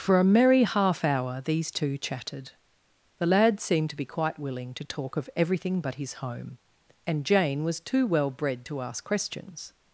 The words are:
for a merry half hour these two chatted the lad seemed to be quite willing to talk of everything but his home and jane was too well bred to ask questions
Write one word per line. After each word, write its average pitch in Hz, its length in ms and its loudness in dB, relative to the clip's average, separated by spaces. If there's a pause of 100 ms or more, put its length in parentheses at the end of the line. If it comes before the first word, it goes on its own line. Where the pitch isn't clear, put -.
for 185 180 6
a 185 40 6
merry 254 400 8
half 190 420 2
hour 131 360 0
these 160 280 0
two 139 260 -2
chatted 135 580 -10 (680)
the 175 80 0
lad 202 320 4
seemed 156 320 0
to 147 40 -12
be 147 80 -6
quite 156 360 -4
willing 127 340 -8
to - 100 -10
talk 135 320 -8
of 139 200 -4
everything 180 440 0
but 135 140 -4
his 139 200 -8
home 127 440 -10 (480)
and 151 180 -2
jane 151 400 2
was 160 160 -2
too 262 280 0
well 147 240 2
bred 127 340 -4
to 147 160 -6
ask 127 240 -8
questions - 680 -6 (200)